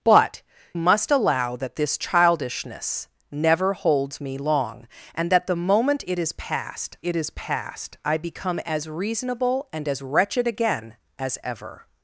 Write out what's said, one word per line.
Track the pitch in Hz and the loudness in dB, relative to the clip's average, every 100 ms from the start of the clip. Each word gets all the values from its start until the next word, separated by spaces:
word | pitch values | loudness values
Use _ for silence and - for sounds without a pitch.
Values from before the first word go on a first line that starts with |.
But | - 196 123 - _ _ _ | 10 8 8 -4 _ _ _
must | 170 170 208 - | 0 4 4 4
allow | 285 190 131 123 123 | 2 4 2 -2 -4
that | 127 - | -6 -2
this | 147 - | -2 -2
childishness | - 180 175 165 127 - 131 92 - - - _ _ | 0 4 6 4 -2 -6 -10 -10 -8 -10 -12 _ _
never | 147 160 160 190 | 0 2 4 2
holds | 190 175 143 139 - | 0 2 2 0 -6
me | 139 135 | -8 -4
long, | 143 151 113 113 117 - - | 0 0 0 -6 -18 -20 -12
and | - 170 | -6 2
that | 180 - | 2 2
the | 170 | -2
moment | 175 208 262 285 - | 2 2 2 -2 -2
it | 175 | -2
is | 165 | -4
past | - - 147 113 - - - | -6 -6 -6 -6 -12 -14 -8
it | 175 170 | -4 -4
is | 147 | -4
past | - - 135 104 - - - | -10 -6 -4 -6 -12 -16 -8
I | 143 160 | -4 -2
become | 165 - 190 170 | -4 -6 -4 -4
as | - 156 156 | -4 -6 -6
reasonable | 156 208 226 254 240 247 262 - | -6 -4 -4 -4 -2 0 -2 -4
and | 160 147 | -6 -4
as | 139 | -4
wretched | 135 147 202 247 240 | 0 2 2 0 -2
again | 208 226 131 110 - _ - | 0 -2 -2 -6 -18 _ -6
as | 135 - | -6 -4
ever." | 123 117 98 - - _ | -8 -8 -10 -14 -20 _